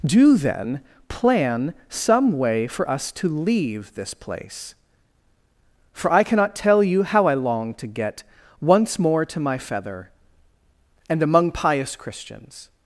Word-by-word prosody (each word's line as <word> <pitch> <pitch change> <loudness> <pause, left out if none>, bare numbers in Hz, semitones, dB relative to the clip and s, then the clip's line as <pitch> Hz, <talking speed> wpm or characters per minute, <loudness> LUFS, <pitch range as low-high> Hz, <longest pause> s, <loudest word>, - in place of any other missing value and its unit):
Do, 260 - +7
then, 135 - -4 0.3
plan 150 - 0 0.2
some 235 - +2
way 115 -3 -1
for - - -5
us 135 0 -4
to 185 - -3
leave 155 - -3
this - - -9
place, - - -12 1.2
for - - -3
I 200 - +6
cannot 205 -2 +1
tell 205 0 +4
you 190 0 +1
how 205 0 +3
I - - +3
long 115 -3 -3
to 125 - -12
get 105 -1 -7 0.4
once 190 +9 +3
more 160 -4 +1
to 165 - -9
my 135 -3 -2
feather, 100 -7 -9 1.0
and 160 0 -2
among 165 +2 +4
pious 140 -5 -1
Christians." - - -15
160 Hz, 140 wpm, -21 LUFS, 125-205 Hz, 1.2 s, Do